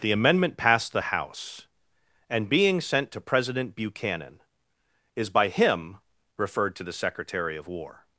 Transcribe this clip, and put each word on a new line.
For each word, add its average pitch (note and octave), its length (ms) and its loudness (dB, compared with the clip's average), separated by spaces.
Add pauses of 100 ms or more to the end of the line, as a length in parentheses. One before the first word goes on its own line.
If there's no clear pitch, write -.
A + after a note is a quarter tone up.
The A2 100 0
amendment D3 460 4
passed A#2 360 4
the G#2 80 0
House, - 680 -8 (600)
and A2 180 0
being F#3 320 4
sent C#3 320 -2
to G#2 80 -10
President B2+ 560 -2
Buchanan, G2 640 -6 (760)
is G#2+ 120 -4
by G2+ 200 4
him F#2+ 480 0 (400)
referred G2+ 400 -2
to F#2 60 -10
the E2+ 100 -8
Secretary E2+ 640 -4
of D2+ 100 -12
War. E2+ 380 -10 (120)